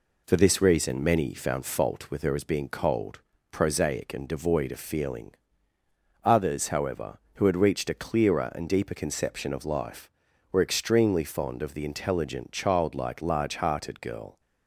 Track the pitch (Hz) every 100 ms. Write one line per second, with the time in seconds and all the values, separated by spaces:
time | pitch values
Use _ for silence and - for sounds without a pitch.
0 | _ _ - 87 95 - 95 82 - 65
1 | 78 82 67 - 69 65 - - 64 -
2 | - 73 78 71 - 76 67 - 80 60
3 | 50 - _ _ _ - 78 73 80 62
4 | - 62 67 80 85 82 67 62 - 78
5 | 69 60 52 _ _ _ _ _ _ _
6 | _ _ - 113 90 71 - 73 69 57
7 | 52 - _ - 101 90 101 87 - 76
8 | - 113 107 78 62 - 85 95 101 -
9 | 76 - - - - 67 76 73 60 -
10 | - _ _ _ _ 95 87 - - 113
11 | 110 90 73 - 69 62 76 76 73 71
12 | - 90 76 65 - - 101 90 80 69
13 | 62 - 82 78 71 - 85 76 - 60
14 | 62 57 52 _ _ _